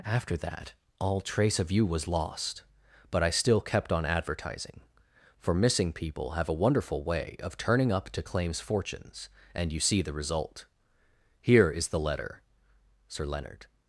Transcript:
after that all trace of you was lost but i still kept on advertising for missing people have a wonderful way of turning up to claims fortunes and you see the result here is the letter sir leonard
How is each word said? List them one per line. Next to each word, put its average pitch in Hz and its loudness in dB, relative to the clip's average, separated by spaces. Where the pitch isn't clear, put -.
after 110 0
that - -8
all 95 2
trace - 2
of 90 0
you 107 4
was 82 -2
lost - -4
but 87 2
i 82 4
still 107 4
kept - -2
on 82 2
advertising - -4
for - 0
missing 92 2
people 78 -6
have 82 -2
a 85 -2
wonderful 87 2
way 80 -2
of - -8
turning 123 2
up 98 0
to - -6
claims 85 -2
fortunes - -6
and 87 -2
you 78 -4
see 101 2
the 80 -4
result 76 -4
here 113 8
is 80 -4
the 85 -2
letter 76 -4
sir - -8
leonard 71 -8